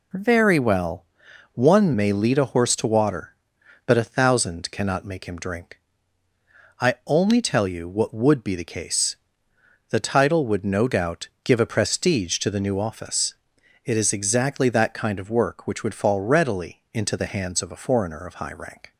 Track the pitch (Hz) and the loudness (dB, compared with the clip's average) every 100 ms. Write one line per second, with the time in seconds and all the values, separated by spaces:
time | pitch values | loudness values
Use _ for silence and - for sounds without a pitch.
0 | _ 190 208 233 214 165 117 95 87 80 | _ -4 2 4 4 4 4 2 0 -6
1 | _ _ - - _ - 131 202 196 104 | _ _ -20 -20 _ 2 6 6 4 2
2 | 104 101 113 135 135 131 120 - 117 110 | 2 2 2 2 2 2 2 0 0 2
3 | 107 90 - _ _ _ _ _ - 117 | 0 -4 -12 _ _ _ _ _ 2 2
4 | 113 - 127 123 - 85 - - 101 92 | 2 2 2 2 0 -8 -12 -6 -4 -4
5 | 101 92 - 87 90 85 85 - _ _ | -8 -12 -12 -10 -10 -10 -14 -20 _ _
6 | _ _ _ _ _ _ _ _ 123 - | _ _ _ _ _ _ _ _ 0 0
7 | - 151 196 240 - 123 98 87 85 101 | 0 2 4 2 2 0 0 -4 -6 -2
8 | 107 110 131 143 104 87 85 92 80 - | -2 2 2 2 0 -6 -6 -10 -6 -4
9 | - - _ _ _ _ _ _ _ 117 | -4 -6 _ _ _ _ _ _ _ -4
10 | - 139 143 165 123 101 98 98 127 104 | 2 2 4 2 0 -2 0 0 0 0
11 | 85 85 - _ - 117 113 - 101 - | -4 -8 -16 _ 0 2 2 0 0 0
12 | 185 143 85 - 110 101 98 98 110 - | 0 0 -2 -4 -2 -2 -2 -4 -6 -8
13 | - - - _ _ _ _ _ - 110 | -8 -4 -4 _ _ _ _ _ -2 0
14 | 104 104 98 123 135 - 127 113 110 - | 0 -2 0 0 0 0 0 2 0 -2
15 | 107 98 95 117 92 - - 98 107 - | -4 -4 -2 0 0 -4 -8 -6 -6 -2
16 | 110 101 101 156 147 95 82 - _ 117 | 0 0 2 2 2 -4 -8 -14 _ -6
17 | 104 92 95 101 92 90 87 87 - 123 | -4 -4 -4 -4 -4 -6 -8 -10 -2 0
18 | 90 78 87 - 73 78 85 - - | 0 -8 -14 -10 -12 -10 -16 -18 -20